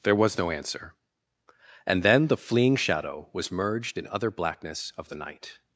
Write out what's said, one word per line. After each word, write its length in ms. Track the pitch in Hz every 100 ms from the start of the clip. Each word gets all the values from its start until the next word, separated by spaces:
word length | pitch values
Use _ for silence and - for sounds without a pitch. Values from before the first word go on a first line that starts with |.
There 120 | 104
was 220 | 104 110 -
no 120 | 87
answer, 460 | 76 71 - - _ _ _ _ _ _ _ - -
and 180 | - 92
then 240 | 95 127 156
the 100 | 127
fleeing 380 | - 117 127
shadow 540 | 135 - 78 76 73 76
was 180 | 92 82
merged 480 | 90 101 113 117 -
in 100 | -
other 220 | 101 110
blackness 640 | 101 82 80 82 80 - -
of 120 | 78
the 60 |
night. 440 | 76 71 73 - - _